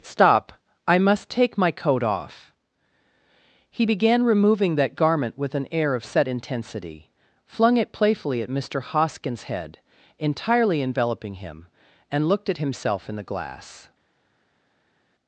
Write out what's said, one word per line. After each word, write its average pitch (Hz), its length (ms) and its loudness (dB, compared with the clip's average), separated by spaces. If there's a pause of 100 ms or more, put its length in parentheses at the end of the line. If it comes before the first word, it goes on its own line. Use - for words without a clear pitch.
Stop, 147 480 4 (360)
I 175 100 4
must 196 320 2
take 247 300 0
my 180 100 2
coat 139 320 0
off." 101 500 -4 (1160)
He - 160 -2
began 220 400 2
removing 208 540 4
that 139 180 0
garment 160 420 0
with 139 180 -4
an 139 180 -2
air 151 200 0
of 120 120 -4
set 143 220 0
intensity, 110 840 -8 (340)
flung 240 320 2
it - 160 -2
playfully 160 480 0
at 107 80 -6
Mister 135 300 -4
Hoskins' 147 640 -4
head, 85 360 -8 (380)
entirely 185 640 0
enveloping 120 540 -2
him, 85 320 -14 (420)
and 151 200 0
looked 202 200 0
at 175 100 -4
himself 127 500 -4
in 107 80 -8
the 104 100 -12
glass. 71 640 -12 (1400)